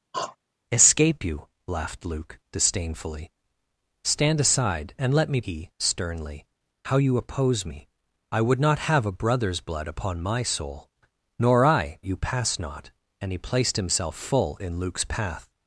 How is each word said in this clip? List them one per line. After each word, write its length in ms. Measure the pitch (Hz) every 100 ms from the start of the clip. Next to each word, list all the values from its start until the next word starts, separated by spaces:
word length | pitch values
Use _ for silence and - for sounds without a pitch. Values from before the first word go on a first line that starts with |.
| _ - - - _ _ _
"Escape 540 | 117 - - 156 151
you!" 240 | 87 76 - _ -
laughed 380 | 82 78 -
Luke, 360 | 87 78 85 - _
disdainfully. 760 | - - 101 82 80 82 76 78 _ _ _ _ _ _ _
"Stand 380 | - - 151 156
aside, 540 | 127 - 117 82 76 -
and 160 | 127
let 140 | 143 151
me 120 | 135
he, 300 | - 82 85 _
sternly, 680 | - - 87 82 76 73 _ _ _ _
"how 140 | - 135
you 180 | 139 123
oppose 480 | - - 131 117
me. 240 | 82 71 - _ _ _ _
I 120 | 107
would 180 | 113 127
not 300 | 151 147 -
have 160 | 156 104
a 60 |
brother's 500 | 92 110 127 104 85
blood 260 | - 78 76
upon 340 | - 101 85
my 200 | 90 117
soul." 480 | 113 - 71 71 - _ _ _ _ -
"Nor 240 | 120 123
I," 360 | 139 151 78 -
you 120 | 95 92
pass 420 | - 127 110 -
not." 320 | 78 73 - _ _ _
And 100 | 98
he 60 | 90
placed 400 | - 123 127 -
himself 400 | 90 - 82 -
full 400 | - 139 82 -
in 220 | 92 85
Luke's 260 | 90 -
path. 440 | - - 98 73 - _